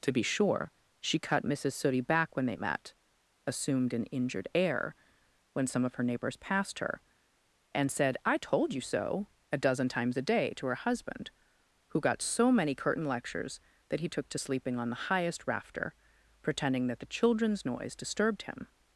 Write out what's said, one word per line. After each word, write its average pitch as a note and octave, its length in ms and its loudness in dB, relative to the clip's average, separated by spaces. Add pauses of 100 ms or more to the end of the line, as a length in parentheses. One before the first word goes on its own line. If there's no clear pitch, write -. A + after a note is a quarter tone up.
To - 100 0
be B2 120 2
sure, - 480 2 (280)
she - 200 0
cut - 260 2
Missus C#3+ 300 0
Sooty C3 260 2
back D#3+ 340 0
when C3 120 0
they G#2 100 -2
met; - 380 -4 (500)
assumed B2+ 480 0
an A#2 120 -2
injured B2+ 500 -4
air, E3 400 2 (580)
when C3+ 140 0
some B2+ 180 0
of B2+ 100 -4
her B2+ 80 -2
neighbors A#2+ 340 -2
passed - 420 -2
her; - 220 -4 (720)
and C#3 160 2
said, C3+ 340 2
"I C4 120 2
told C4+ 360 2
you C3+ 60 -2
so," A#2+ 480 -2 (240)
a D3 60 0
dozen C3 320 2
times B2 260 0
a C3 60 0
day E3+ 300 2
to - 160 -6
her B2+ 80 0
husband, - 560 -6 (560)
who - 120 0
got C3 220 2
so - 280 4
many E3 260 4
curtain - 280 0
lectures - 560 -4 (300)
that D3 100 0
he E3 80 -2
took D3+ 220 -4
to D3 100 -6
sleeping C3 400 -2
on A#2+ 140 -2
the - 160 -6
highest F3 400 0
rafter, - 480 -4 (480)
pretending C3 460 0
that A#2+ 100 -4
the - 120 -12
children's A3+ 540 2
noise A#2+ 300 -4
disturbed - 480 -2
him. - 240 -10 (280)